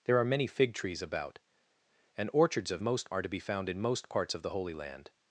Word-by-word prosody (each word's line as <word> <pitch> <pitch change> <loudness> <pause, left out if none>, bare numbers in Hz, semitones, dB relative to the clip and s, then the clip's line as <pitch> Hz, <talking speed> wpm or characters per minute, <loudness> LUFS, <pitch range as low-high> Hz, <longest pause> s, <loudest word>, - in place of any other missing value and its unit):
There 125 - +6
are 120 - +5
many 135 +1 +3
fig 130 0 +3
trees 90 -6 -4
about, - - -5 0.8
and 105 0 -2
orchards 155 - +5
of - - -4
most 120 +1 0
are 95 -1 -1
to 95 - -4
be 95 - -4
found 95 +1 -3
in 95 +2 -3
most 120 +2 0
parts - - 0
of - - -9
the - - -3
Holy 90 -4 -4
Land. 70 -2 -11
105 Hz, 235 wpm, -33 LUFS, 95-125 Hz, 0.8 s, There